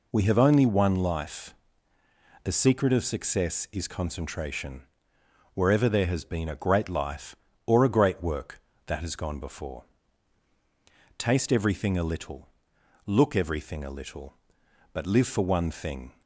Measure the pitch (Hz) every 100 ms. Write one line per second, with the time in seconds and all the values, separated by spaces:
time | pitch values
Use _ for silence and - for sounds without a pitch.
0 | _ 110 101 107 139 147 127 98 98 92
1 | 90 80 73 - - _ _ _ _ _
2 | _ _ _ - - - 131 127 135 127
3 | - - - - 85 - - 98 - -
4 | 87 - 80 - 76 - 73 65 - _
5 | _ _ _ _ _ - 92 104 120 104
6 | 90 87 - 82 78 73 92 101 98 82
7 | 71 73 - - _ _ - 117 131 107
8 | 98 - 85 73 - - _ _ - 76
9 | 82 - 78 71 67 - 69 62 _ _
10 | _ _ _ _ _ _ _ _ _ _
11 | _ - 113 131 - 117 104 95 104 90
12 | 82 80 - 69 - _ _ _ _ _
13 | - 101 - 101 80 76 - 78 69 69
14 | 65 71 69 _ _ _ _ _ _ 85
15 | 80 110 127 - 92 90 85 - 82 67
16 | 64 _